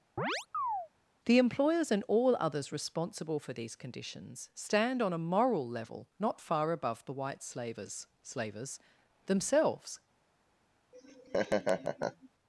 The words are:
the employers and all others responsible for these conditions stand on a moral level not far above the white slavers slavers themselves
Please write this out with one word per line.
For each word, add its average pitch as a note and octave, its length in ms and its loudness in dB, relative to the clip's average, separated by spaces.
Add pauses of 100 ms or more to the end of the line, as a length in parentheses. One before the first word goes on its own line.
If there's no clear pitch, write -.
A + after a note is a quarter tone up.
(1200)
the A#3+ 140 6
employers C#4+ 540 4
and G3+ 160 0
all A#3+ 280 6
others D3+ 360 -2
responsible D#3+ 680 -4
for C#3+ 140 -8
these A#2 240 -8
conditions - 800 -12
stand A#3+ 460 2
on F#3+ 120 2
a E3 60 -2
moral F3 500 2
level A2+ 400 -8 (100)
not A3 220 -2
far D#3 320 0
above B2+ 320 -2
the C#3+ 80 -8
white C3+ 300 -6
slavers A2+ 640 -8 (140)
slavers A2 600 -6 (460)
themselves G3 760 2 (2500)